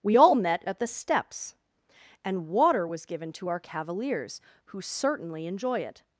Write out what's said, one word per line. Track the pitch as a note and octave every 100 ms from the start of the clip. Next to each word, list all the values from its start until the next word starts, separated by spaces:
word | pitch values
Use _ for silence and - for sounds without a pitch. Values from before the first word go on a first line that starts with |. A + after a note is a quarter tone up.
We | G3+ A3+
all | E4 C#4
met | F3 E3+ -
at | F#3+
the | A3+
steps, | - - D4+ - - - _ _ _ _ _ - _
and | G3 F#3+ D#3
water | G3 D#4+ B3+
was | E3+ E3
given | - E3 D#3+
to | - F3+
our | F3
cavaliers, | - D#3+ D#3 F3+ C4+ F#3 A2+ - _ _ _
who | G3
certainly | - - C#4 D4 E3 D#3+ E3
enjoy | F#3+ B3+ A#3+
it. | B2 - _